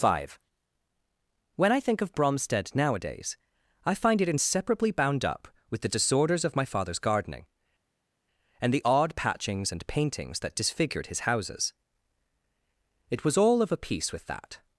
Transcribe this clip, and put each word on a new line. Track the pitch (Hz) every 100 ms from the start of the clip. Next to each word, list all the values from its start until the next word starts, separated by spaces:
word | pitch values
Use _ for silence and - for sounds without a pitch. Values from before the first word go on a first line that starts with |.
Five | 113 80 71 - _ _ _ _ _ _ _ _ _ _ _ -
When | 196
I | 262
think | 254 220
of | 190
Bromstead | - 143 139 - 107 92
nowadays | 131 147 104 78 53 - - _ _ _ _
I | -
find | 190 226 220
it | 175
inseparably | 147 - 190 - 226 220
bound | - 139 139
up | 87 - - _ _
with | 110
the | 107
disorders | 110 - 131 156 170
of | 165
my | 135
father's | 135 104 90 85
gardening, | 110 107 92 64 - _ _ _ _ _ _ _ _ _ _ _
and | 123
the | 139
odd | 120 135 160
patchings | - 123 - - 98 98
and | 85 -
paintings | 147 151 - 65 -
that | - -
disfigured | 107 - 160 - -
his | 90
houses. | - 117 92 - - _ _ _ _ _ _ _ _ _ _ _ _ _ _
It | 127
was | 156 165
all | 214 240
of | 214
a | -
piece | - 98 -
with | - -
that. | 67 - - _